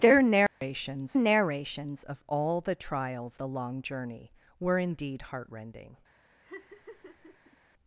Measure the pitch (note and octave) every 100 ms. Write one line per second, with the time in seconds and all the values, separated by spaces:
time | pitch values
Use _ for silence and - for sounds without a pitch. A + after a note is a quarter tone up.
0 | A#3 C#4 B3+ G3+ G3+ _ C3+ C3+ - C3+
1 | C3+ C4+ A3+ G#3+ F#3 C#3+ C#3+ - D3 C#3+
2 | - C#3 - D3 D3+ E3+ F3+ F3+ - C#3+
3 | C3 B2+ A#2+ - C3+ C3 B2 C3 - C3+
4 | B2 A#2 B2+ _ _ _ F3+ F#3 F3+ D#3+
5 | C#3+ C3 - C3 A#2+ A2 A2 A2 - B2
6 | _ _ _ _ _ F#4 _ G#4 - G4+
7 | E4 F4 - _ C#4 _ _ _